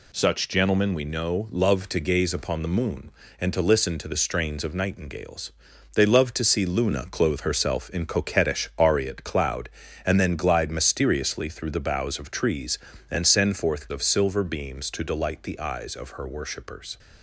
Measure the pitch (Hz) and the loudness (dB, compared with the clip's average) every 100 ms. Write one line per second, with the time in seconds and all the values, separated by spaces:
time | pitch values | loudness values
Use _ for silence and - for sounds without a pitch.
0 | - - 92 87 - 95 95 95 101 85 | -12 0 2 2 -2 2 2 2 2 -2
1 | 76 80 82 90 110 87 95 98 95 87 | -4 -4 -2 -2 -2 2 4 4 0 -2
2 | 78 90 90 76 - 80 82 92 123 65 | 2 2 2 -2 -4 -4 0 0 0 -4
3 | - - - - 90 87 85 110 - 82 | -12 -20 -20 -4 -2 0 4 4 4 -4
4 | 80 78 - 90 80 76 78 87 98 - | -4 -4 -2 -2 -2 -4 -4 -4 -4 -6
5 | 76 - 50 - - - - - - - | -12 -12 -12 -12 -14 -14 -20 -20 -4 4
6 | 104 120 127 - 117 - 90 92 113 69 | 8 8 6 2 2 2 2 2 2 0
7 | - - 80 71 78 71 - 65 - 87 | -6 2 2 2 -2 0 0 -2 -4 -6
8 | 82 87 - - 76 - - - 80 73 | -2 -2 0 0 0 -2 -6 4 4 4
9 | 65 - - 95 76 60 - - - - | -2 -8 -2 0 0 -4 -10 -16 -20 -6
10 | - 95 92 82 87 85 80 80 - - | 2 4 4 2 4 4 2 0 0 2
11 | 135 73 67 - 78 - 80 78 71 69 | 2 2 -2 -4 -8 -6 -4 -4 -2 -2
12 | 69 - 71 - 123 71 64 - - - | -4 -6 -8 -2 -2 -2 -4 -8 -8 -20
13 | - 82 90 104 101 98 82 73 - 71 | -8 0 4 4 4 2 0 -2 -6 -4
14 | - 101 98 98 90 80 69 67 - - | 0 2 2 0 -2 -4 -6 -8 -8 -6
15 | 82 78 78 76 - 82 78 62 55 60 | -4 -2 -2 -4 -10 -6 -6 -6 -8 -10
16 | 64 - 67 71 76 - - - - - | -10 -10 -8 -8 -8 -10 -12 -14 -14 -16
17 | - - | -18 -20